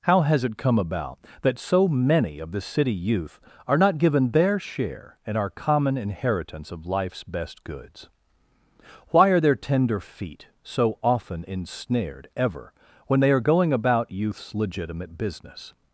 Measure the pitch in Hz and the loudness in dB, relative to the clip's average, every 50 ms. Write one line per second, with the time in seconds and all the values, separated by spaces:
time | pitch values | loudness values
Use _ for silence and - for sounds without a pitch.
0 | - - 180 190 156 143 156 135 123 120 110 - - 135 120 110 95 82 92 82 | 4 4 4 4 4 4 2 2 2 -2 -4 0 2 2 4 4 2 0 -4 -6
1 | 76 65 65 _ - - - - - 135 123 - - - 180 185 196 185 151 127 | -6 -8 -10 _ -20 -20 -20 0 0 0 0 0 -2 2 4 4 4 4 2 2
2 | 123 135 160 165 113 80 73 73 80 82 90 101 - - - 147 143 127 107 87 | 4 4 4 4 2 0 -4 -8 -10 -6 -6 -6 -6 -4 -2 0 0 0 -2 -2
3 | 87 107 117 95 80 - - _ _ - - - - - 139 156 190 202 170 143 | 0 0 0 0 -2 -6 -12 _ _ -20 -20 -16 -4 -2 2 4 4 2 2 2
4 | 165 165 143 139 131 123 110 151 175 196 208 196 - - - - 123 82 65 - | 2 2 4 2 2 4 4 2 2 2 0 -2 -6 -8 -6 -4 -4 -4 -6 -10
5 | - - - _ _ - 104 110 101 98 _ - - 151 151 147 143 139 135 135 | -14 -20 -20 _ _ -4 -2 -2 -2 -4 _ -6 -2 0 2 2 2 0 -2 -2
6 | 104 101 101 - - 127 110 87 78 - - 80 78 - 92 82 80 90 92 98 | -4 -6 -6 -2 -2 0 0 0 -2 -6 -10 -14 -12 -12 -12 -12 -6 -4 -2 -2
7 | 95 90 - - - - 85 87 82 - - - _ - 76 67 - - _ - | -2 -4 -8 -12 -14 -8 -6 -6 -6 -6 -10 -16 _ -12 -12 -12 -12 -16 _ -20
8 | - _ _ _ _ _ _ _ _ _ _ _ _ _ _ _ _ - - - | -20 _ _ _ _ _ _ _ _ _ _ _ _ _ _ _ _ -20 -20 -20
9 | _ _ - 165 185 196 185 175 156 151 135 - - - 139 131 131 117 110 98 | _ _ 4 6 6 6 6 4 4 4 2 2 0 0 2 2 2 2 0 -4
10 | - - - - 101 82 73 _ - _ _ _ _ - - - 120 113 107 _ | -6 -10 -12 -12 -10 -10 -10 _ -20 _ _ _ _ -8 0 0 0 0 0 _
11 | - 120 123 117 - - 92 82 82 - 95 92 87 - - - - - 123 120 | 0 0 0 0 -2 -8 -8 -8 -8 -6 -6 -6 -6 -8 -12 -16 -4 -2 -2 -2
12 | 98 76 67 67 - - _ - 127 117 80 69 60 - _ _ _ _ _ _ | -2 -4 -8 -12 -18 -12 _ -2 -2 -2 -2 -6 -14 -16 _ _ _ _ _ _
13 | _ - 135 135 135 139 139 131 110 147 160 180 180 160 139 120 110 127 120 117 | _ 0 2 4 4 4 4 4 4 2 4 4 4 2 0 2 2 2 2 2
14 | 117 _ 95 98 107 107 98 - - - - 104 107 98 82 98 85 82 80 82 | 0 _ -4 -4 -2 -2 -4 -6 -12 -8 -2 -2 -2 -2 -2 -6 -6 -6 -6 -8
15 | 90 80 82 76 113 101 82 - - - - - - - _ _ _ _ | -8 -10 -8 -6 -6 -6 -6 -8 -16 -18 -18 -18 -20 -20 _ _ _ _